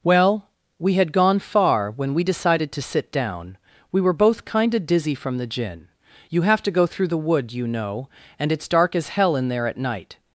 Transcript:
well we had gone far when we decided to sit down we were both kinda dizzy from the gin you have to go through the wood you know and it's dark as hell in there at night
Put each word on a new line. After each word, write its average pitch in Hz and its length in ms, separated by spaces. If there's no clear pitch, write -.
well 185 460
we 180 160
had 175 180
gone 190 240
far 135 540
when 139 240
we 170 80
decided 170 480
to 143 100
sit - 300
down 95 460
we 190 100
were 185 120
both 214 320
kinda 226 340
dizzy 156 340
from 131 240
the 123 80
gin 98 440
you 165 140
have 214 200
to 202 80
go 175 160
through 185 220
the 165 80
wood 151 340
you 120 160
know 113 400
and 151 140
it's 156 180
dark 170 260
as 165 140
hell 190 260
in 127 140
there 120 180
at - 100
night 113 400